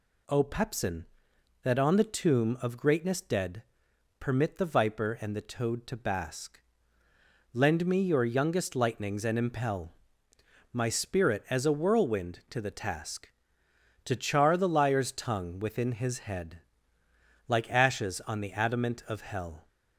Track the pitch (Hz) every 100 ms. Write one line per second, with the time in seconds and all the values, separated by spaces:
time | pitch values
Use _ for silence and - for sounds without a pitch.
0 | _ _ - 143 143 - 220 - 98 82
1 | 87 _ _ _ _ _ 127 123 143 196
2 | 214 - 170 127 113 123 123 120 147 165
3 | 175 180 _ 107 92 98 _ _ _ _
4 | _ _ - 131 160 - 180 143 110 -
5 | 107 113 107 104 - - 117 120 - 117
6 | 107 92 78 - - - _ _ _ _
7 | _ _ _ _ _ 117 139 165 180 185
8 | 190 147 120 123 156 180 - 131 117 -
9 | 104 101 113 113 120 113 120 98 85 -
10 | _ _ _ _ _ _ _ 120 117 -
11 | - 185 175 104 - 131 143 147 175 226
12 | 151 104 87 87 _ 123 104 - 110 80
13 | - - - _ _ _ _ _ _ _
14 | - 127 - 147 147 180 190 156 143 135
15 | 127 - - 104 87 90 107 - 123 110
16 | 127 123 - 92 82 85 _ _ _ _
17 | _ _ _ _ - 117 - 123 131 127
18 | 101 87 - 107 101 104 113 120 120 117
19 | - 107 - 101 87 80 _ _ _